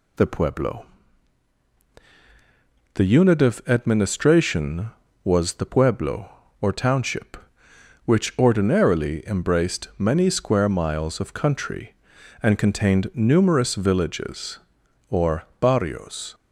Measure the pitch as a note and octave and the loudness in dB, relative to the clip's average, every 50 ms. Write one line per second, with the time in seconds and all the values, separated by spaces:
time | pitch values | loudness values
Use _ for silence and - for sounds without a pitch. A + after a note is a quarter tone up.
0 | _ _ _ - G#2+ - - - E2+ C#2+ C#2 - C#2 G#1+ - - - _ _ _ | _ _ _ 0 0 0 0 -4 -4 -4 -2 -4 -6 -6 -6 -8 -16 _ _ _
1 | _ _ _ _ _ _ _ _ _ _ _ _ _ _ _ _ _ _ _ - | _ _ _ _ _ _ _ _ _ _ _ _ _ _ _ _ _ _ _ -20
2 | _ _ _ _ _ _ _ _ _ _ _ _ _ _ _ _ _ _ _ - | _ _ _ _ _ _ _ _ _ _ _ _ _ _ _ _ _ _ _ 0
3 | G2 F#2 A2 D3+ F#3+ F#3 E3+ D3 C#3+ B2 A2 - _ - B2 A#2 - A#2 A2 G#2+ | 2 4 6 6 6 6 4 4 2 0 0 -2 _ -2 -2 0 0 0 0 0
4 | G2+ - - - - C#3+ E3 E3+ D#3 - - E2 D2+ C#2 D#2 E2+ G#2 A2+ - _ | 0 -2 -4 0 2 4 4 4 2 0 -4 -4 -4 -4 -6 -8 -8 -10 -12 _
5 | _ _ _ _ _ G2 F2 F2 E2 F2 - - F#2+ - - B2+ C3 C3 G#2+ - | _ _ _ _ _ 0 2 2 0 -2 -6 -8 -10 -2 2 2 2 2 0 -2
6 | D#2+ C#2 A#1 - G2+ - - _ _ _ _ _ - G2 F#2+ - - B2+ C3+ C3+ | -6 -6 -6 -8 -12 -16 -20 _ _ _ _ _ -4 -4 -2 0 -2 0 0 0
7 | A#2 - - - - _ - - - _ _ _ _ _ - - - _ _ _ | -4 -6 -8 -8 -12 _ -20 -20 -20 _ _ _ _ _ -20 -20 -20 _ _ _
8 | _ - A#2 G#2+ - - - - B2+ B2 A2 A2 G2 G#2+ D#3 G#3+ G3+ B2 F2 D#2+ | _ 0 0 0 0 -4 -2 2 2 4 4 2 0 0 2 2 2 2 2 0
9 | D2 D2 D#2 D#2 - - G#2 F#2 E2+ F#2 F2 E2+ E2+ F#2 - - - - - - | -2 -4 -6 -8 -6 -6 -4 -4 0 0 0 0 0 -2 -4 -10 -12 -16 -8 -2
10 | G2 A2 C3+ F3 F#3 F#3+ - - - - A2 G2+ G2+ G#2 G2 F2+ E2 D#2+ D2+ D#2 | -2 0 2 2 0 0 -2 -4 -2 0 0 2 2 2 0 0 -2 -2 -2 -4
11 | D#2 D#2+ - - G2 - _ - - D3 C#3 - - - - - - - _ _ | -4 -6 -6 -8 -10 -10 _ -2 -2 -2 -2 -2 -6 -10 -10 -12 -14 -16 _ _
12 | _ _ _ - - - - - - A2+ G#2 - - G#2 G2 - G#2+ G2+ F#2+ F#2+ | _ _ _ -20 -20 -20 -14 -2 0 0 2 2 2 0 0 2 0 2 2 2
13 | F#2 - - B2+ A2 A2+ C#3+ F3 G3 F#3 E3 C3+ B2 - - G#2 F#2 G2 F#2 F#2 | 0 -2 -4 -2 0 4 4 4 4 4 2 2 0 -2 -4 -2 0 0 2 2
14 | E2+ D2+ - - - - - - - - - - _ _ _ _ _ _ _ _ | 0 -2 -6 -10 -10 -12 -12 -12 -14 -14 -14 -16 _ _ _ _ _ _ _ _
15 | _ _ G#2 F2+ E2+ E2 D#2 D#2 - _ _ _ - B2 C3 B2 F#2 D#2 A#1+ - | _ _ -2 0 0 0 -2 -4 -8 _ _ _ 0 2 2 2 -2 -4 -8 -10
16 | G#1 - - - - - - _ _ _ | -14 -16 -14 -14 -14 -16 -18 _ _ _